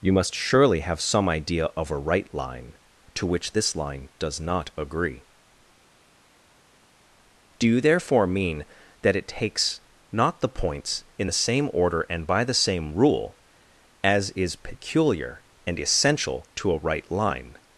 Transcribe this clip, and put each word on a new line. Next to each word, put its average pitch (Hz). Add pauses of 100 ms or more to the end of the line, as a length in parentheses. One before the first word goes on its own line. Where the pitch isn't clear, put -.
You 92
must 95
surely 127
have 80
some 101
idea 80 (120)
of 80
a 76
right 78
line, 64 (400)
to -
which 85
this -
line 71
does 78
not 87
agree. 76 (2250)
Do 117
you 117
therefore 151
mean 90 (380)
that 98
it -
takes - (280)
not 123
the 127
points - (140)
in 98
the 87
same 135
order 85
and 85
by 98
the 127
same 85
rule, 110 (640)
as 101
is 92
peculiar 98 (220)
and 87
essential 76 (100)
to 98
a 80
right 78
line? 78 (200)